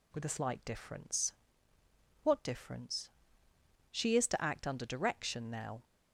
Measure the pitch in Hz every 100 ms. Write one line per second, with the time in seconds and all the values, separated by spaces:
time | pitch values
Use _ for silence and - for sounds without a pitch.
0 | _ 151 147 - 135 120 - 113 - -
1 | - - - - _ _ _ _ _ _
2 | _ - 302 285 - 123 - 120 123 -
3 | - _ - - - _ _ _ _ -
4 | 226 226 240 - 156 - 151 131 120 127
5 | 208 - - 123 113 117 110 110 - _
6 | _